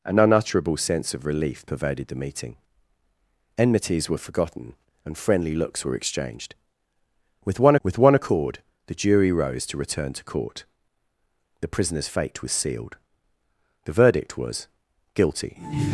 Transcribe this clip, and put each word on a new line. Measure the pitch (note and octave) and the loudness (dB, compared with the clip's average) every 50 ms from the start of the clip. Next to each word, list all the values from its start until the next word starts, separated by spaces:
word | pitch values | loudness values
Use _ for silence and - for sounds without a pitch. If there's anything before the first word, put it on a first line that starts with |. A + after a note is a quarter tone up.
| _ | _
An | - F#2+ | 2 4
unutterable | G#2+ G#2+ A2 A2 G#2+ G#2+ - - F#2+ D2 E2 D#2 | 6 6 8 6 4 4 2 -2 0 0 0 -2
sense | D2+ - - F2 D#2 - - - | -2 -2 -2 -2 -2 -2 -6 -8
of | B1 C2 | -6 -4
relief | D2+ D2 D2+ D#2+ C#2+ - - - | -4 -2 -2 -2 -4 -6 -8 -10
pervaded | - - B1+ D2 C#2+ C#2 C2 C2+ | -10 -8 -4 -4 -4 -4 -6 -8
the | - C2+ | -10 -8
meeting. | C2 C#2 C#2 - - - A#1 A1 _ _ _ _ _ _ _ _ _ _ _ _ _ _ _ _ _ _ _ _ | -8 -8 -10 -10 -10 -12 -12 -14 _ _ _ _ _ _ _ _ _ _ _ _ _ _ _ _ _ _ _ _
Enmities | - A#2 B2 A#2 G2+ - - F2+ D#2+ D2+ - | 2 4 4 4 2 0 0 -2 -2 -2 -2
were | E2 | -4
forgotten | C#2+ - - D2+ - E2+ E2 _ - B1 A#1 - _ _ _ _ _ _ | -6 -6 -6 -2 -2 -2 -2 _ -14 -16 -16 -18 _ _ _ _ _ _
and | D#2 D#2 | -12 -12
friendly | - - - G#2 F2+ E2 D#2 D#2 | -4 2 2 2 2 2 -2 -2
looks | D#2+ E2 - - - - | -2 -2 -4 -4 -8 -6
were | C2+ B1+ | -4 -6
exchanged. | - - - - D2 C#2 B1 A1+ - - - - _ _ _ _ _ _ _ _ _ _ _ _ _ _ _ _ _ _ | -4 -6 -6 -6 -6 -8 -8 -10 -14 -16 -18 -18 _ _ _ _ _ _ _ _ _ _ _ _ _ _ _ _ _ _
With | G2+ F#2+ - | -6 0 4
one | B2 C#3+ D3 C#3 - | 6 6 6 6 0
with | F#2+ E2+ A2+ | -2 2 6
one | B2 C#3 C#3 | 6 6 6
accord, | C3 - - G#2+ E2 C#2+ B1+ - - _ _ _ _ _ | 6 2 0 0 0 0 -4 -8 -10 _ _ _ _ _
the | - - | -12 -8
jury | - - G2+ G2+ G2+ G2 F#2 | -2 2 4 4 4 4 2
rose | F2+ E2 D2 C2+ B1+ B1+ - | 2 0 0 -2 -4 -6 -8
to | - - | -8 -6
return | C#2+ C#2+ - - - D2 C2+ B1+ | -8 -6 -6 -6 -6 -6 -6 -8
to | - - | -12 -14
court. | - - D2+ A1 - _ - - _ _ _ _ _ _ _ _ _ _ _ _ _ _ _ _ _ _ _ | -8 -6 -6 -6 -6 _ -16 -20 _ _ _ _ _ _ _ _ _ _ _ _ _ _ _ _ _ _ _
The | - - | -10 -6
prisoner's | - - F#2+ E2+ E2+ D2+ C#2 - | -2 -2 -2 0 -2 -4 -6 -4
fate | - F#2 D2+ - _ - | -4 -4 -4 -4 _ -10
was | - - | -8 -6
sealed. | - - - C#2+ B1 A1+ A1+ - - _ _ _ _ _ _ _ _ _ _ _ _ _ _ _ _ _ _ | -6 -4 -4 -4 -6 -6 -10 -14 -16 _ _ _ _ _ _ _ _ _ _ _ _ _ _ _ _ _ _
The | - | -2
verdict | D#2 A2 B2 B2 - D2+ - - - - | 4 6 6 8 6 4 -4 -4 -8 -8
was | B1 A#1 A1+ - - _ _ _ _ _ _ _ _ _ _ | -8 -6 -8 -10 -12 _ _ _ _ _ _ _ _ _ _
Guilty. | - G2 D2+ - - - - - - - - - C2+ - - | 2 2 2 2 -4 -10 -10 -12 -14 -10 -6 -4 -4 -2 -2